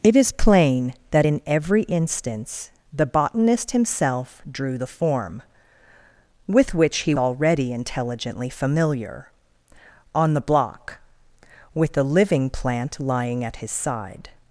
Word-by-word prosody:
It 220 +3 +7
is 270 -3 +7
plain 135 - +4 0.2
that 155 -1 +5
in 150 -1 +1
every 160 +9 +2
instance 145 - -4 0.2
the 155 +1 +2
botanist 225 - +1
himself 140 - -1
drew 135 -1 -5
the 130 0 -6
form, 140 -4 -3 1.0
with 250 +2 +4
which 160 -3 +3
he 155 - +1
already 130 +1 +1
intelligently 120 0 -6
familiar, 135 -4 -2 0.9
on 155 -1 +3
the 145 - 0
block, 145 -2 -1 0.7
with 160 0 0
the 140 - +2
living 155 -3 +3
plant 125 +3 -5
lying 125 -2 -2
at 115 - -7
his 110 -2 -10
side. - - -5
145 Hz, 125 wpm, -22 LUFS, 125-165 Hz, 1.0 s, It